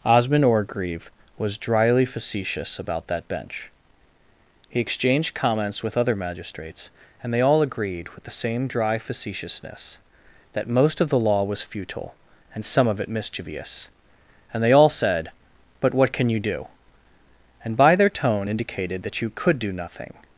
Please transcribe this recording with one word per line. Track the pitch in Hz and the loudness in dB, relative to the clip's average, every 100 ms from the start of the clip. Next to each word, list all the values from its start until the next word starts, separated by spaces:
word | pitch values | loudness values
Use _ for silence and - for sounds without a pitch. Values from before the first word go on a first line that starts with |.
Osmond | 113 120 123 147 | 6 4 6 4
Orgreave | 135 110 104 101 90 85 - _ _ - | 6 4 0 -4 -4 -4 -10 _ _ -6
was | 107 104 | -4 -4
dryly | - 110 113 123 | 0 2 4 4
facetious | 127 120 - 104 95 - 73 - | 2 -2 -4 -4 -4 -6 -6 -6
about | 87 82 | -4 -6
that | - 85 - | -4 -6 -4
bench. | 87 - - - _ _ _ _ _ _ _ _ _ _ | -8 -6 -14 -16 _ _ _ _ _ _ _ _ _ _
He | 123 | -4
exchanged | 110 - 127 139 160 | -2 0 2 2 0
comments | - 127 110 104 101 | -2 -2 0 -2 -4
with | 110 | -2
other | 123 120 | 0 0
magistrates, | 101 90 87 - - 78 - - _ - _ | 0 -4 -8 -12 -12 -12 -12 -16 _ -20 _
and | 120 | -4
they | 120 | 0
all | 131 156 | 4 4
agreed, | 147 - 104 87 85 | 2 -2 -4 -4 -10
with | - | -16
the | - | -12
same | - 117 117 | -6 -4 -2
dry | 127 120 110 113 | -2 -2 -2 -2
facetiousness, | - 123 101 95 87 - - - - - _ _ - - _ | -4 -6 -6 -8 -8 -10 -10 -12 -14 -14 _ _ -20 -20 _
that | - 117 | -8 0
most | 120 151 - | 4 4 2
of | 160 | 0
the | 131 | 2
law | 110 101 | 2 2
was | 98 104 | 0 -4
futile | - 104 92 - 85 - _ _ _ | -8 -10 -8 -10 -12 -16 _ _ _
and | 113 | -6
some | - - 120 | 0 2 2
of | 101 | 0
it | 98 | -4
mischievous; | 110 - - 80 73 - - - _ _ _ _ _ _ | -4 -6 -8 -8 -10 -8 -10 -12 _ _ _ _ _ _
and | 113 | 0
they | 113 | 6
all | 135 151 | 8 6
said, | - 110 85 80 - _ _ _ _ | 4 0 0 -4 -14 _ _ _ _
But | 131 | 0
what | 131 131 | 4 2
can | - 120 | 2 0
you | 113 | 0
do?' | 104 80 67 _ _ _ _ _ _ _ _ _ | -2 -4 -8 _ _ _ _ _ _ _ _ _
and | 113 113 | -6 4
by | 143 | 6
their | 185 202 | 8 4
tone | - 135 104 98 | 2 0 2 0
indicated | 110 117 - 90 92 | -2 -4 -4 -4 -4
that | 101 - | -6 -4
you | 113 | -6
could | - - 139 | 0 0 2
do | 104 | -2
nothing. | 92 85 - - - - | -4 -8 -10 -14 -14 -20